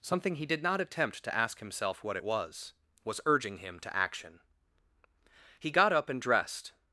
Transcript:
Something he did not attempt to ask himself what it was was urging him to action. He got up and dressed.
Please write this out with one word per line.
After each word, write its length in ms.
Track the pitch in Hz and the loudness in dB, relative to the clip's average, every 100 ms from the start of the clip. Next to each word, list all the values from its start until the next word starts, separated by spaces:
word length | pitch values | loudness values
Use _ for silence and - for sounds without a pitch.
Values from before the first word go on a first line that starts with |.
Something 340 | - 180 190 | 0 -2 0
he 120 | 156 151 | -4 -2
did 160 | 160 | 0
not 180 | 175 196 | 0 -2
attempt 420 | 254 165 135 - | -4 -2 -2 -2
to 120 | - | -4
ask 240 | 110 113 - | 0 0 -2
himself 440 | 107 - 101 95 | -10 -4 -4 -4
what 140 | 104 | -6
it 80 | 92 | -4
was 500 | 95 110 82 - - _ _ _ | -2 -2 -2 -10 -16 _ _ _
was 180 | 110 107 156 | -8 -2 2
urging 320 | 147 110 95 | 2 0 -8
him 220 | 92 87 | -12 -12
to 160 | - 98 | -6 -2
action. 420 | 92 - 82 85 _ _ _ _ _ _ _ _ _ - - - | -2 -2 -14 -20 _ _ _ _ _ _ _ _ _ -20 -20 -8
He 120 | 160 | 2
got 220 | 160 208 | 6 6
up 160 | 160 143 | 6 2
and 120 | 131 | -4
dressed. 520 | 120 113 - - - _ _ | 4 4 4 -8 -14 _ _